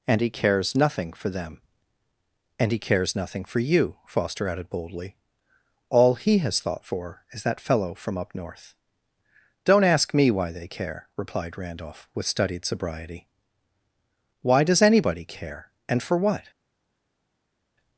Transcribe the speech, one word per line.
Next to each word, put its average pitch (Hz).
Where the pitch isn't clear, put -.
And 110
he 117
cares 98
nothing 131
for -
them. 85
And 110
he 113
cares 95
nothing 95
for -
you," 131
Foster 95
added 87
boldly. 90
"All 123
he 214
has -
thought -
for 87
is 110
that 117
fellow 101
from 98
up 90
north." -
"Don't 202
ask 175
me 143
why 92
they 85
care," 85
replied 87
Randolph, 85
with 104
studied 92
sobriety. 82
"Why 131
does 170
anybody 156
care? -
And 123
for -
what? 196